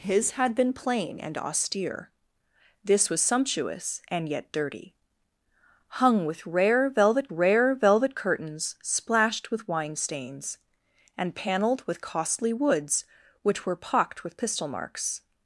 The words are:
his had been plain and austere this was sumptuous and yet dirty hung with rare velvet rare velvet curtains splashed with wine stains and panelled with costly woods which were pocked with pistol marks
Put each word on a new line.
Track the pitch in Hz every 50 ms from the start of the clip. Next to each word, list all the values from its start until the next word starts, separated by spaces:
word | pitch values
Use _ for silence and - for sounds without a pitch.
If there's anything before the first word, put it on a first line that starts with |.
his | - 196 190 208 226 -
had | - 262 254 247 220
been | 247 254 254 254
plain | - - 262 247 233 175 - - -
and | - 156 156
austere | - - - 156 - - - - 196 185 156 - - - _ _ _ _ _ _ _ _ _ _ _ _ _ _ _ _
this | - 196 202 - -
was | 165 160
sumptuous | - - 240 254 269 269 - - 131 90 82 180 - - - - -
and | - 180 175 165
yet | 151 147 139 - _
dirty | - 156 147 139 - 92 - - _ _ _ _ _ _ _ _ _ _ _ _ _ _ _ _ _ _ _ _
hung | - - 254 254 233 208 170
with | 151 165 - -
rare | 165 165 180 190 208 233 254 269 269
velvet | 269 220 202 208 226 277 277 -
rare | 165 160 175 185 208 226 247 262 269
velvet | 254 - 196 202 220 262 269 269
curtains | - - 196 165 - 156 156 151 156 - - - _
splashed | - - - - - - 226 226 214 226 220 - - -
with | 233 220 214
wine | - 165 160 156 151 156
stains | 147 - - 156 139 127 131 139 139 - - - _ _ _ _ _ _ _ _ _ _ _ _
and | - 180 175 165
panelled | - - 190 190 190 208 233 262 262 -
with | - 165 -
costly | - - - 165 160 - - - 226 233
woods | 226 233 285 285 185 156 147 147 - - - _ _ _ _ _ _ _
which | _ 208 202 - -
were | 190 180
pocked | - - - - 240 175 - - -
with | - - -
pistol | - - 214 - - 170 147
marks | 123 87 78 - _ - - - - - _ _ _ _ _